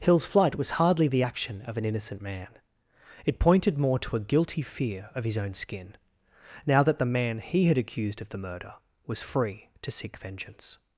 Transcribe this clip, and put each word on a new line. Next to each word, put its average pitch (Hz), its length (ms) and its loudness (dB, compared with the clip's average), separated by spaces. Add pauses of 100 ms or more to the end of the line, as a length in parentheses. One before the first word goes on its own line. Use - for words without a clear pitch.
Hill's 175 240 4
flight 185 300 2
was - 260 -2
hardly 165 260 4
the 127 140 2
action 120 440 -4
of 110 140 -8
an 110 80 -2
innocent 104 360 -4
man. 95 260 -8 (800)
It - 160 0
pointed 180 360 6
more 131 220 2
to - 160 -4
a 113 60 0
guilty 156 400 0
fear 107 520 -6
of 120 120 -6
his 110 120 -2
own 101 180 -4
skin, 95 420 -8 (680)
now 139 200 6
that 151 140 2
the 123 160 0
man 117 240 -2
he 175 280 2
had 156 100 4
accused 110 440 -2
of 110 80 -12
the - 80 -10
murder 90 380 -10 (320)
was 113 140 -4
free 110 500 -4 (100)
to - 100 -8
seek - 260 -6
vengeance. - 640 -12 (180)